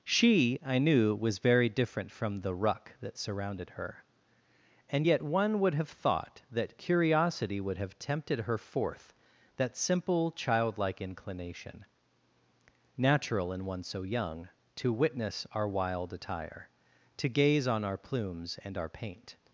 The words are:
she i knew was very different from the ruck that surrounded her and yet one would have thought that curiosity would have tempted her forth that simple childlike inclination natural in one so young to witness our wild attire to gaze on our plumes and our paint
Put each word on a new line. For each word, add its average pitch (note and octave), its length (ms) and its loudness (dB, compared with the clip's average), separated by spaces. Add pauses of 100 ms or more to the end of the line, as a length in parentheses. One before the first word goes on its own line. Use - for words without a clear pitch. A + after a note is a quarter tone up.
she D3+ 600 4
i C3 140 2
knew B2+ 360 6
was G#2 240 0
very B2 300 6
different G#2+ 420 -2
from G2+ 300 -4
the F#2 140 -2
ruck G2+ 460 0
that G#2+ 180 -10
surrounded G2+ 520 -6
her - 320 -10 (840)
and D3 180 2
yet E3 160 4
one G3 380 0
would F#3+ 140 2
have D3+ 160 -2
thought - 600 -2
that A2+ 300 -4
curiosity D#3+ 840 0
would F#2+ 180 -2
have F#2+ 200 -6
tempted C#3+ 440 -4
her G#2+ 180 -2
forth - 540 -4 (420)
that B2+ 200 0
simple F3 560 0
childlike A2 680 0
inclination F#2 840 -10 (1120)
natural B2 560 2
in F#2+ 120 -6
one F#2 180 -4
so F#2+ 200 -8
young F2+ 460 -4 (260)
to B2+ 160 -2
witness A2+ 600 -2
our G#2+ 140 -2
wild F#2 460 -2
attire E2+ 560 -8 (460)
to - 140 -2
gaze C#3+ 360 4
on A2 200 0
our G2 120 -2
plumes F2+ 680 -6
and G2 120 -8
our E2 120 -4
paint - 480 -12 (160)